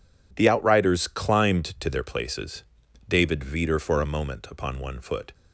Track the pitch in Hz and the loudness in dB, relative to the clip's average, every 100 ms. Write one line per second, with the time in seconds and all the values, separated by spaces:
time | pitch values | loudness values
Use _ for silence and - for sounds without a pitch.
0 | _ _ _ - 110 113 107 107 92 90 | _ _ _ 4 4 6 6 6 6 0
1 | - - - 107 104 90 78 - 69 65 | -2 -6 2 4 4 2 -2 -6 -4 -4
2 | 60 60 58 - 50 - _ _ _ - | -6 -6 -6 -8 -10 -14 _ _ _ -20
3 | - 90 85 78 65 80 80 78 - 76 | -2 2 2 0 -4 -2 0 0 0 0
4 | 73 76 71 62 - - 71 65 65 64 | 0 -2 -4 -8 -12 -10 -8 -6 -8 -10
5 | - - - _ _ | -8 -8 -8 _ _